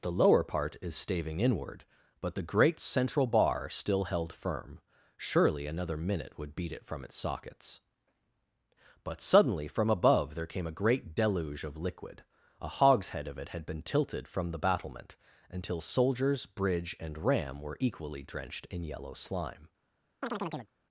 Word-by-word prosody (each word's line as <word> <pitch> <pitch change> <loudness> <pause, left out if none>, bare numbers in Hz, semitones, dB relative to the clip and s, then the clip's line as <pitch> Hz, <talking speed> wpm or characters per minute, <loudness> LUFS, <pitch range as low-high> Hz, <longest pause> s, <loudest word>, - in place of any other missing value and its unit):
the 90 - -3
lower 85 - +7
part - - -3
is - - -5
staving 80 -2 -1
inward, 120 -4 0 0.4
but - - -4
the - - -6
great 160 +1 +5
central 130 +1 +3
bar 115 -2 +3
still 100 -1 0
held 85 -3 -3
firm. - - -7 0.3
Surely 75 -1 +3
another 80 +1 -4
minute 85 +1 -4
would 75 0 -9
beat 85 -2 -5
it - - -10
from - - -8
its - - -9
sockets. - - -5 1.2
But - - -7
suddenly 75 - +7
from 110 +8 +1
above 75 -7 +5
there 80 +1 -5
came 90 +1 -5
a 80 -1 -8
great 110 -6 +1
deluge 85 -9 0
of 75 0 -9
liquid. 90 +2 -8 0.4
A - - -6
hogshead 115 - +4
of 70 -1 -9
it 70 - -9
had 85 -3 -8
been 80 0 -7
tilted 145 - -1
from 85 -3 -3
the 85 - -6
battlement 90 +1 -2 0.3
until 90 -2 -5
soldiers, 130 - +2
bridge, 90 -3 -2
and 80 -2 -8
ram 70 -2 0
were 75 +1 -8
equally 75 - -3
drenched - - -8
in 85 -1 -6
yellow 75 - -9
slime. - - -4
85 Hz, 160 wpm, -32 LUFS, 80-105 Hz, 1.2 s, lower